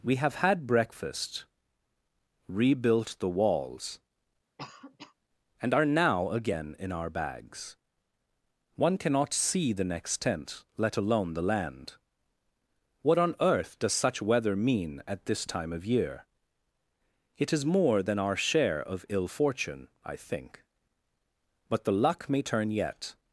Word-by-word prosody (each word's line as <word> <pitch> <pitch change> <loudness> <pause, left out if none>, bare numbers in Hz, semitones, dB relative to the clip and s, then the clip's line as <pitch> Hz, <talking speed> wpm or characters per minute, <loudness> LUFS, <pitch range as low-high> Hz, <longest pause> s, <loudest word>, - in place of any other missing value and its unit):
We 130 +2 +2
have 145 +1 0
had 180 -4 +3
breakfast, 115 -2 -1 1.0
rebuilt 115 +1 +2
the 95 - -1
walls, 95 -8 -1 1.6
and 120 +2 -1
are 155 +4 +6
now 150 - +3
again 80 -10 -3
in 95 -1 -6
our 85 -2 -5
bags. - - -8 1.0
One 175 +4 +3
cannot 145 -5 +1
see 175 -10 +3
the 95 -3 -2
next 85 -2 -3
tent, - - -3
let 110 +1 -1
alone 105 -6 +1
the 85 - -3
land. 85 -10 -3 1.1
What 160 +4 +5
on 175 -2 +2
earth - - +2
does - - +1
such - - +2
weather 110 -2 +2
mean 100 - 0
at - - -8
this - - -1
time 80 0 -5
of 85 +2 -8
year? 120 +1 -1 1.1
It 145 +3 -1
is 150 -3 +2
more 160 - +4
than 105 0 -1
our 100 0 0
share - - +2
of 95 0 -8
ill 95 -3 -2
fortune, 125 - -2 0.2
I - - -8
think, 65 - -10 1.1
but - - -1
the - - +1
luck 150 - +1
may 140 0 +1
turn 110 -5 -1
yet... 105 -2 -4
110 Hz, 135 wpm, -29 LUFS, 95-140 Hz, 1.6 s, are